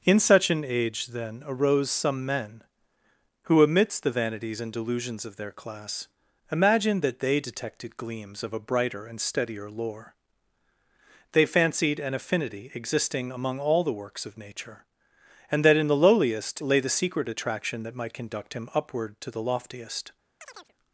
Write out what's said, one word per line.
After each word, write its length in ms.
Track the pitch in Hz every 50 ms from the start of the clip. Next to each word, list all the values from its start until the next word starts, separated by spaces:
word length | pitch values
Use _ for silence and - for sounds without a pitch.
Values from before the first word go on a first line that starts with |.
| _
In 160 | 175 190 214
such 300 | - - 208 185 - -
an 160 | 170 156 151
age, 420 | 131 123 120 117 113 110 - -
then, 360 | - 117 120 117 110 110 123 147
arose 460 | 147 135 127 143 139 143 143 139 127
some 340 | - - - 147 135 131 131
men, 380 | 131 139 139 110 104 110 113 - _ _ _ _ _ _ _ _ _ _ _ _ _ _ _ _
who, 180 | - 165 156
amidst 420 | 151 151 160 185 214 - - -
the 100 | - 139
vanities 500 | 117 120 117 113 110 104 113 113 110 104
and 120 | 117 113
delusions 540 | 110 120 113 117 120 120 117 123 113 104 -
of 120 | 113 98 -
their 120 | 107 104
class, 560 | - - - 113 107 104 104 104 - - - _ _ _ _ _ _ _ _ _
imagined 500 | 156 160 190 202 220 226 202 214 208 190
that 180 | 147 135 123 _
they 200 | - 131 139 147
detected 560 | - 120 - - 123 110 _ _ - 113 -
gleams 480 | - 120 117 117 110 104 98 98 - -
of 100 | 104 107
a 60 | 110
brighter 460 | 107 - 127 123 123 123 - 101 107
and 140 | 113 117 110
steadier 500 | - - - 143 123 117 110 101 101 104
lore. 440 | 107 110 117 113 104 107 107 - _ _ _ _ _ _ _ _ _ _ _ _ _ _ _ _ _ _ _ _ _ _ _ _
They 140 | - 160 156
fancied 520 | - - 180 165 160 - - 165 151 147 151
an 160 | 143 135 135
affinity 560 | 127 - - 190 175 147 113 104 101 110 135 -
existing 580 | 123 117 - - 147 - - - 135 123 127
among 260 | 131 123 127 131 127 135
all 240 | 143 151 156 175
the 100 | 175 151
works 320 | 113 101 101 98 _ - -
of 140 | 110 101 113
Nature, 460 | 104 101 104 - - 117 107 - _ _ _ _ _ _ _ _ _ _ _ _ _ _
and 140 | - 147 151
that 120 | 156 151
in 120 | 156 156 147
the 80 | 147
lowliest 680 | 143 160 190 226 220 156 120 110 110 104 - - -
lay 180 | 160 135 139 139
the 100 | 127 131
secret 380 | - - 185 180 180 160 127 120
attraction 540 | 110 - - 123 110 104 - - - 113
that 140 | 110 113 120
might 180 | 123 117 113 -
conduct 400 | - 120 107 - 107 - _ -
him 160 | 123 113 127 -
upward 460 | 151 151 - - 120 113 107 104 _
to 100 | - 131
the 100 | 110 110
loftiest. 680 | 110 123 123 123 - - - 123 117 107 - - - - _ _ _ _ _ _ 622 523 494 427 320 _ _ _ _ _